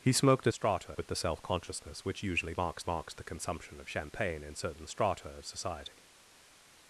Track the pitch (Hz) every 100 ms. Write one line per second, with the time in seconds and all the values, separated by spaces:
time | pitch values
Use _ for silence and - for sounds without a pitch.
0 | - 127 135 131 123 - 113 90 - -
1 | - 92 87 78 - 90 - - 73 76
2 | 95 - 101 85 82 85 87 - - 82
3 | - - - 82 - 82 - 73 67 -
4 | 76 - 98 80 73 76 92 78 80 -
5 | 107 85 - 71 - - 95 78 71 -
6 | - - - - - - - -